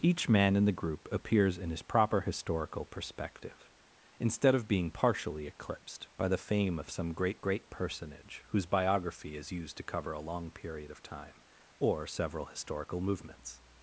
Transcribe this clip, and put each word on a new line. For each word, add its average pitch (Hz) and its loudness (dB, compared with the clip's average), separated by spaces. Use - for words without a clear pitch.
Each 170 4
man 98 8
in 101 6
the 101 6
group 80 -4
appears 98 4
in 90 -4
his 80 -6
proper 107 2
historical 80 -4
perspective - -10
instead 127 4
of 117 0
being 90 2
partially 78 0
eclipsed - -12
by 92 0
the 92 2
fame 98 0
of - -10
some 85 -4
great 92 -2
great 98 -2
personage - -8
whose 95 2
biography 92 0
is 76 -10
used 82 -6
to - -10
cover 80 -4
a 76 -6
long 85 -6
period 76 -10
of - -16
time - -14
or 82 0
several 80 -4
historical 78 -6
movements. - -4